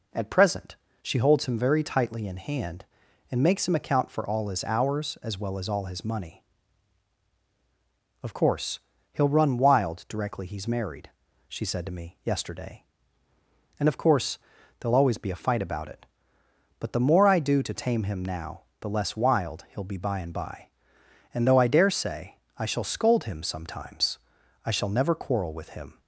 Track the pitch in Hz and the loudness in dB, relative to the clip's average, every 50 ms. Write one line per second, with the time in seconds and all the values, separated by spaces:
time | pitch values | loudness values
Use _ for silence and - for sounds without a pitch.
0 | _ _ _ 120 110 - - 180 196 175 - - - - - _ _ _ _ _ | _ _ _ -6 -6 0 6 6 6 6 4 -4 -10 -12 -20 _ _ _ _ _
1 | _ - - 123 117 143 151 147 - - 120 110 123 131 151 156 151 - - 135 | _ -4 -2 2 4 4 4 4 4 -2 -2 0 2 2 2 2 0 0 0 0
2 | 123 - - 117 107 98 92 92 - - 147 139 95 87 85 92 - _ _ _ | 0 0 -4 -6 -6 -6 -8 -8 -8 -6 -6 -4 -4 -6 -8 -10 -14 _ _ _
3 | _ _ _ _ _ _ 123 120 135 165 196 - - - 175 147 - - 143 131 | _ _ _ _ _ _ 0 2 4 4 2 2 0 0 0 0 0 2 2 2
4 | 123 - - - - - 110 110 107 104 95 - - - 110 113 131 139 143 147 | 2 0 -6 -8 -4 -2 -2 -2 -2 -4 -4 -6 -4 -2 0 0 2 0 0 -2
5 | 151 - - - - 117 104 95 104 98 95 95 95 101 104 104 98 92 92 87 | -4 -8 -10 -8 -8 -8 -6 -4 -4 -4 -4 -4 -4 -2 -2 -4 -4 -6 -10 -6
6 | - 107 117 107 90 82 - _ _ _ _ _ _ _ _ _ _ _ _ _ | -6 -4 -4 -4 -6 -10 -14 _ _ _ _ _ _ _ _ _ _ _ _ _
7 | _ _ _ _ _ _ _ _ _ _ _ _ _ _ _ _ _ _ _ _ | _ _ _ _ _ _ _ _ _ _ _ _ _ _ _ _ _ _ _ _
8 | _ _ _ _ - 113 - - 165 139 92 - - - - - _ _ _ _ | _ _ _ _ -10 -10 -2 0 2 2 2 0 -6 -10 -10 -12 _ _ _ _
9 | _ _ _ - 147 143 139 156 156 147 127 120 127 139 139 117 98 85 82 - | _ _ _ 0 0 4 4 2 2 2 2 4 4 6 6 6 4 0 -4 -8
10 | - _ - 107 104 101 - - 95 87 104 98 95 117 117 120 110 85 71 71 | -12 _ -6 -4 -4 -4 -6 -8 -8 -8 -8 -6 -4 -2 -2 -2 -2 -4 -8 -10
11 | - - _ _ _ _ _ _ _ _ - - 110 - - 90 85 85 90 87 | -16 -20 _ _ _ _ _ _ _ _ -8 -6 -6 -4 -4 -4 -6 -6 -8 -8
12 | 85 85 _ _ _ 117 104 - - - 87 - - - - - _ _ _ _ | -10 -12 _ _ _ -2 -2 -2 -4 -8 -10 -10 -10 -12 -14 -18 _ _ _ _
13 | _ _ _ _ _ _ _ _ _ _ _ _ _ _ _ _ 143 151 143 - | _ _ _ _ _ _ _ _ _ _ _ _ _ _ _ _ 0 0 0 4
14 | - 165 151 127 - - - _ _ _ _ _ - _ _ _ - 120 117 131 | 4 6 6 6 4 -2 -8 _ _ _ _ _ -20 _ _ _ -2 2 4 6
15 | 143 131 113 - - 98 87 - - - 120 113 98 85 82 76 78 78 - _ | 6 4 2 0 -4 -6 -6 -2 -2 0 0 0 -2 -4 -4 -6 -6 -10 -14 _
16 | - _ _ _ _ _ _ _ _ _ _ _ _ _ _ _ - - - 120 | -20 _ _ _ _ _ _ _ _ _ _ _ _ _ _ _ -10 -4 -2 0
17 | 123 139 156 190 202 202 190 175 139 139 143 139 123 - 101 - - 131 120 113 | 4 4 6 6 6 6 6 4 2 2 2 2 0 -2 -6 -4 -4 -2 -2 0
18 | 101 98 101 92 92 95 92 87 80 78 80 - _ _ _ _ - 104 101 107 | -2 -2 -2 -4 -4 -4 -4 -6 -6 -8 -10 -14 _ _ _ _ -8 -4 -2 -2
19 | 101 - - 113 117 131 127 104 90 80 76 82 - _ - 107 95 95 101 90 | -2 -2 -4 0 2 2 2 2 0 -4 -8 -10 -14 _ -10 -10 -6 -6 -6 -4
20 | 95 101 98 95 87 85 85 92 80 - - - - _ _ _ _ _ _ _ | -4 -4 -4 -4 -6 -6 -6 -6 -6 -6 -10 -14 -18 _ _ _ _ _ _ _
21 | _ _ _ _ _ _ - 120 120 127 131 131 123 120 131 156 190 196 - - | _ _ _ _ _ _ -2 0 4 6 6 6 6 6 6 4 4 4 2 -2
22 | - 92 78 78 87 98 - _ _ _ _ - 117 107 - 123 107 - - - | -6 -6 -6 -8 -12 -14 -18 _ _ _ _ -6 -6 -4 -4 -4 -4 -6 -4 0
23 | - 226 233 202 - - 82 78 76 - - 82 82 - - 80 - - - - | 2 4 4 2 0 -4 -8 -6 -6 -8 -8 -8 -10 -10 -10 -12 -12 -12 -2 0
24 | - - - _ _ _ _ _ _ _ _ _ _ 117 110 - 113 98 101 120 | 0 0 0 _ _ _ _ _ _ _ _ _ _ -4 -2 0 -2 0 2 2
25 | 139 165 165 - - - 131 107 90 82 78 80 80 - - - 71 69 - _ | 2 2 0 -2 0 -2 0 0 0 -2 -6 -8 -10 -10 -12 -12 -12 -12 -16 _
26 | _ | _